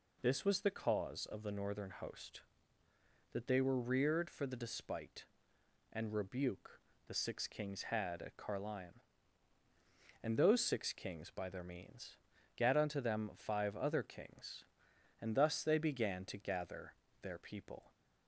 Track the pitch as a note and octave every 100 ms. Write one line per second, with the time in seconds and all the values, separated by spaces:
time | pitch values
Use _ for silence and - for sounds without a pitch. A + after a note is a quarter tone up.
0 | _ _ B2 C3+ G3 G3 G3+ - - G#2
1 | D#2 D#2+ - G#2+ G#2+ G2+ G2+ G#2 G2 -
2 | - - - - - _ _ _ _ _
3 | _ _ _ B2 - C3 C3 C3 A#2+ B2+
4 | D3 D#3+ E3+ - C#3 B2 A#2+ - - F2
5 | D#2 - - _ _ _ _ _ _ A2
6 | A2 G#2+ F#2+ B2 C#3 G2 - - _ _
7 | - - - A2 - - G2+ G2 - A2+
8 | F#2 E2+ - - - G2+ G#2 G#2 F2+ A#2
9 | _ _ _ _ _ _ _ _ _ _
10 | - - A2+ A2+ F3 A#3+ - A#2 - -
11 | G2 E2+ - - F#2 F#2 F2+ F2 F#2 A#2+
12 | - - _ _ _ - A#2+ C#3+ D3+ D3
13 | A#2+ A2 G#2+ - - G#2 G#2 F#2+ D3 D3+
14 | - - - - - - - _ - -
15 | _ _ A2+ A2 D3+ - - D#3 D#3 B2
16 | G#2+ F#2 F#2+ G2+ G2+ F2+ F2 E2 E2 -
17 | _ _ F#2+ F2 - G#2 - - - _
18 | _ _